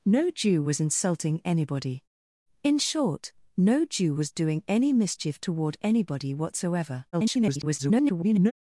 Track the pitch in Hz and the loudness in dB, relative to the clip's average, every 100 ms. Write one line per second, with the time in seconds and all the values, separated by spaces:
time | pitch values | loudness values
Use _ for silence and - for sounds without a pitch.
0 | 202 240 349 - 214 165 147 147 156 - | 2 2 2 0 0 2 0 0 0 0
1 | 190 165 160 160 180 165 147 139 131 131 | -2 -2 -2 -4 -2 -2 0 -4 -6 -8
2 | _ _ _ _ _ _ 285 294 - 320 | _ _ _ _ _ _ 0 0 0 0
3 | 247 - - - - - 185 269 330 - | -2 -2 -10 -20 -8 2 4 4 0 0
4 | 175 143 151 - 160 156 - 214 277 254 | 0 0 -4 -2 -2 -2 0 0 2 2
5 | 196 - 156 - - 160 156 151 214 233 | 0 -2 -6 -6 -6 -2 -4 -2 0 0
6 | 190 139 135 139 160 - 175 175 156 127 | 0 -4 -4 -4 -6 -4 -2 -2 -4 -8
7 | - 170 226 254 214 139 151 147 139 226 | -4 0 0 2 0 0 -2 -2 2 4
8 | 294 175 185 208 196 - | 2 2 2 4 2 2